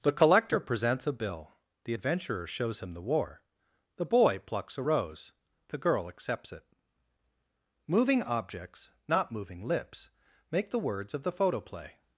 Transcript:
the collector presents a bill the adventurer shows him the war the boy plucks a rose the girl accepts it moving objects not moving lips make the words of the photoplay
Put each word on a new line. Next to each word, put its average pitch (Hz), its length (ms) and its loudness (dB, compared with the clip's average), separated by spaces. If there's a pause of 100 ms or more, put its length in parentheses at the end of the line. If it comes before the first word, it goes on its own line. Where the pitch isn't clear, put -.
the 143 80 4
collector 170 480 6
presents 120 460 0
a 143 80 0
bill 92 380 -6 (320)
the 117 100 -4
adventurer 117 560 -2
shows 113 340 -4
him 90 120 -8
the 85 80 -10
war 120 420 -2 (540)
the 170 80 -4
boy 165 360 4
plucks - 360 -6
a 135 60 -6
rose 127 520 -2 (360)
the 151 100 -8
girl 120 300 0
accepts - 440 -6
it - 140 -16 (1200)
moving 240 340 4
objects 107 680 -6 (160)
not 175 240 0
moving 92 340 -8
lips - 460 -6 (400)
make 196 220 -4
the 240 80 -2
words 104 340 -4
of 139 80 -6
the 180 80 -2
photoplay 110 680 -4 (200)